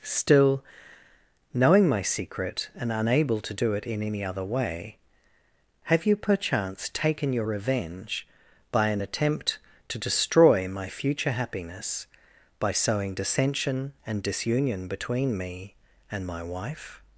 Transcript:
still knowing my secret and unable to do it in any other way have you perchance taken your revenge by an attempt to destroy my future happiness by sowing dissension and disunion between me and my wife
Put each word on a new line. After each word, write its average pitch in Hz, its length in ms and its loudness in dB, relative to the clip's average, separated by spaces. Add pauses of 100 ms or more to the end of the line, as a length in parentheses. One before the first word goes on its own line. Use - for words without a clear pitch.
still 139 600 4 (880)
knowing 165 340 6
my 110 140 2
secret - 760 -4
and 120 160 -4
unable 113 500 2
to - 120 -10
do 110 200 0
it 104 120 -4
in 110 160 -4
any 107 220 -4
other 95 200 -4
way 95 540 -4 (880)
have 165 220 2
you 208 100 4
perchance 117 760 -2
taken 151 400 0
your 113 120 0
revenge 104 840 -4 (440)
by 107 180 2
an 101 140 0
attempt 147 580 -2 (300)
to - 100 -6
destroy 107 680 6
my 95 220 -6
future 139 440 -4
happiness 98 760 -6 (520)
by 101 140 0
sowing 101 420 0
dissension 135 760 -2 (140)
and 104 160 -2
disunion 110 680 -2
between 123 480 -2
me 92 380 -8 (360)
and 95 160 -6
my 85 160 -6
wife 92 580 -8 (180)